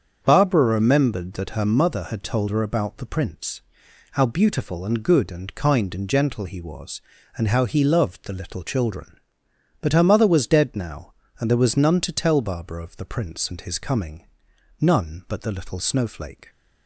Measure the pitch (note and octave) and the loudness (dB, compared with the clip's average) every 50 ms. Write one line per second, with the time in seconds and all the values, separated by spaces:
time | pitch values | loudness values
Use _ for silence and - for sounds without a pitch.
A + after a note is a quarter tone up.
0 | _ _ _ _ _ - C#3+ F3 G3+ F#3 F#3+ E3 C3 A2+ A2+ G#2+ A2 A#2 C3+ D3 | _ _ _ _ _ 4 6 6 4 4 4 4 4 4 4 4 4 4 4 4
1 | C#3 A#2+ G2+ F#2+ F2 F2+ F#2 - G2 - - A2 G#2 G#2 A2 C3 E3 F3+ C3 G2+ | 4 2 0 -2 -8 -6 -6 -6 -6 -4 -4 -2 0 2 2 4 2 2 0 -4
2 | F2 - A2+ G2+ - - - A2 G#2 G2+ G#2 A2 A2 G#2 A#2+ A2 G#2 G#2 - - | -6 -6 -8 -8 -6 -4 -2 -2 -2 0 -2 -2 -2 -2 -2 -4 -4 -4 -8 -10
3 | A#2+ - - D#3+ C#3+ F#2+ E2 _ - - - - _ _ _ _ _ _ _ _ | -12 -6 -4 -4 -4 -4 -6 _ -12 -12 -12 -12 _ _ _ _ _ _ _ _
4 | _ _ - - C3+ A#2+ A2+ D#3+ G#3 G#3+ - - - - F#2 E2+ F2+ G#2 A#2 A2+ | _ _ 0 0 0 0 2 2 0 2 2 -2 -6 -6 -8 -6 -2 -2 -2 -2
5 | A2 - F3+ C#3+ G2 - F2+ E2+ F#2 F#2+ _ - - D3 C#3+ B2 G2+ F2+ - F2+ | 2 4 4 4 2 0 -8 -10 -10 -10 _ -2 0 2 2 2 0 -2 -4 -6
6 | G2 F#2+ C3 C3+ C#3+ C#3+ - - G2+ F2+ G2 F#2 E2 D#2+ D2 C#2 C#2+ - - - | -4 0 0 0 0 0 -4 -6 -8 -8 -8 -10 -10 -10 -12 -12 -14 -14 -14 -16
7 | _ _ _ _ _ _ _ - A2+ G2+ A2 B2+ B2+ G#2+ - D#3 C#3 C#3+ D#3+ E3+ | _ _ _ _ _ _ _ -2 0 2 2 2 0 2 2 2 2 4 4 2
8 | D3 F#2+ - - - - G2 F2+ F#2+ - - F#2+ E2+ - - C3 B2 A2+ F#2+ F2 | 2 0 -4 -12 -12 -10 -8 -8 -10 -8 -8 -10 -8 -4 -2 -2 -2 -2 -4 -6
9 | - - - _ _ _ _ _ _ _ _ _ _ _ _ _ - D3+ D3 E3+ | -14 -16 -20 _ _ _ _ _ _ _ _ _ _ _ _ _ -2 2 4 4
10 | F3 F3+ G3+ G#3+ A3+ G3 E3+ D3+ A#2+ - D#3+ D3+ D3+ B2 - G#2 F2+ E2 D2 D2+ | 6 6 6 6 6 4 4 2 4 4 4 4 4 2 -2 -6 -6 -6 -10 -14
11 | - - _ _ _ _ _ - B2 A2+ A#2+ A#2+ B2+ A#2 - C#3 C#3+ D#3 F3 F3+ | -16 -18 _ _ _ _ _ -4 0 0 2 4 4 2 4 4 4 4 2 2
12 | - - D3+ - - E3 D#3 C#3+ A2+ G2+ F2+ E2+ E2 - E2+ E2+ E2+ E2 - - | 0 -2 -6 -2 0 2 2 2 0 -2 -6 -6 -8 -10 -10 -10 -10 -12 -10 -12
13 | F#2+ _ - B2+ G#2+ E2 D#2+ - - - F2+ - - F2+ F2+ - - - C3+ A#2 | -12 _ -6 -6 -6 -6 -6 -8 -8 -8 -8 -10 -10 -10 -10 -8 -4 -2 -2 -2
14 | F2 D#2+ D#2 D#2+ - _ _ _ _ _ _ _ _ _ _ _ D3+ E3+ F3 A#2+ | -2 -4 -10 -16 -20 _ _ _ _ _ _ _ _ _ _ _ 2 4 4 2
15 | E2+ D2+ D#2+ F2+ - - G#2+ F#2+ - A2+ G2 F2+ - - - F2 - - - C3 | 0 -4 -12 -14 -8 -8 -8 -6 -4 -6 -6 -6 -8 -8 -8 -6 -6 -2 -2 -2
16 | B2 G#2+ - - E2 - - _ - - _ _ _ _ _ _ _ | -2 -2 -6 -12 -14 -14 -14 _ -20 -20 _ _ _ _ _ _ _